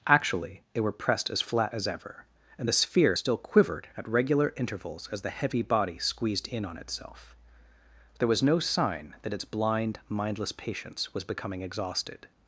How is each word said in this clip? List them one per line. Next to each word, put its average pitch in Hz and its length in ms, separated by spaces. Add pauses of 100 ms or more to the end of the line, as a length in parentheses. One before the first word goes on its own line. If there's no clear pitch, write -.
Actually 92 560 (100)
they 120 60
were 107 120
pressed - 380
as - 120
flat 113 320
as 101 120
ever, - 400 (320)
and 117 120
the 117 60
sphere 131 440
still 117 240
quivered - 580
at 107 120
regular 135 480
intervals 90 560
as 101 100
the 95 80
heavy 131 320
body 98 360
squeezed - 500
in 110 180
on 85 120
itself. - 580 (800)
There 123 100
was 113 140
no 151 180
sign 85 640
that 104 120
its 98 100
blind, 110 640
mindless 104 440
patience - 640
was 95 100
becoming 95 380
exhausted. - 640 (200)